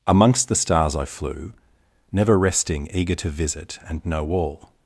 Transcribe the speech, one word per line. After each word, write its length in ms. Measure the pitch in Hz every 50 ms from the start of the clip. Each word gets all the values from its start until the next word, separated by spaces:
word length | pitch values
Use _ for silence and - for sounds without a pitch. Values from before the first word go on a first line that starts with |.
| _
Amongst 420 | 101 92 98 107 120 123 - - -
the 60 | 110
stars 400 | - - - 87 80 80 76 73
I 100 | 76 71
flew, 480 | - - - - 69 67 73 76 98 - _ _ _ _ _ _ _ _ _ _ _
never 280 | - 95 104 110 107 92
resting, 500 | 95 92 - - - - 82 71 73 80
eager 220 | - 92 90 85 87
to 140 | - - 87
visit 480 | 71 78 82 71 - 71 62 - - - -
and 160 | - 82 80 -
know 280 | 87 80 78 76 76
all. 400 | 87 92 82 71 73 - - _ _ _ _